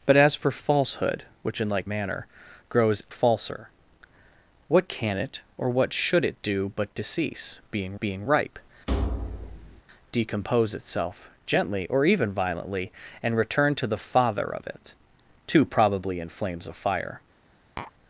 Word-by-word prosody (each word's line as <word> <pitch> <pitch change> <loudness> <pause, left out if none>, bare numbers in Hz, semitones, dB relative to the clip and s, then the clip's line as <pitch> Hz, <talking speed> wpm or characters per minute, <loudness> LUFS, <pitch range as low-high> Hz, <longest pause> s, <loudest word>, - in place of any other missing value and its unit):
But 140 0 +7
as 145 +1 +9
for 140 - 0
Falsehood, 140 +2 0 0.2
which - - -3
in 110 - 0
like 100 -2 -2
manner, 100 -1 -4 0.4
grows 110 -3 +3
falser, 115 -4 +1 1.0
what 180 +4 +5
can 105 -5 -2
it, 100 - -5 0.2
or 125 - -1
what 130 +1 +2
should 175 -1 +4
it - - -2
do 100 -1 -1
but 105 -1 -4
decease, - - -2
being 100 -2 -5
being 100 -2 -4
ripe; - - +1 1.5
decompose 110 0 +1
itself, - - -4 0.2
gently 95 -1 +1
or 135 +2 +3
even 175 - +4
violently, 90 0 -3 0.3
and 115 -1 0
return 145 +6 +3
to 130 - 0
the 110 -1 -1
Father 120 0 +2
of - - -7
it, - - -12 0.5
too - - +6
probably 95 -3 +2
in 85 - -8
flames 85 -2 -6
of - - -12
fire? - - -3
105 Hz, 140 wpm, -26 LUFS, 100-125 Hz, 1.5 s, as